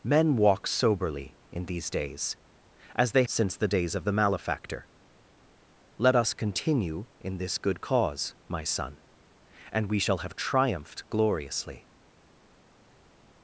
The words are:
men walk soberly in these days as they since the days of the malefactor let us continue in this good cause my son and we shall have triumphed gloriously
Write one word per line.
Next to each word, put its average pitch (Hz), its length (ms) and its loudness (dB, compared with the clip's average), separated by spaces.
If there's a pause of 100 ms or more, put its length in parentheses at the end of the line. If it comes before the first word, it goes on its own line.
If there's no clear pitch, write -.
men 151 320 4
walk 104 300 4
soberly 82 720 0 (140)
in 87 160 -6
these 87 240 -4
days 73 440 -4 (600)
as 120 160 2
they 131 140 4
since 101 320 0
the 104 120 0
days 90 260 0
of 85 100 -4
the 101 80 2
malefactor 98 800 -2 (1040)
let 123 180 4
us 117 200 2
continue 104 720 -2 (120)
in 95 200 -6
this 90 180 -4
good 95 240 0
cause 92 540 0 (140)
my 80 160 -4
son 71 360 -6 (720)
and 107 160 -2
we 104 120 0
shall 95 180 0
have - 160 -8
triumphed 123 760 -2
gloriously 82 800 -2 (1600)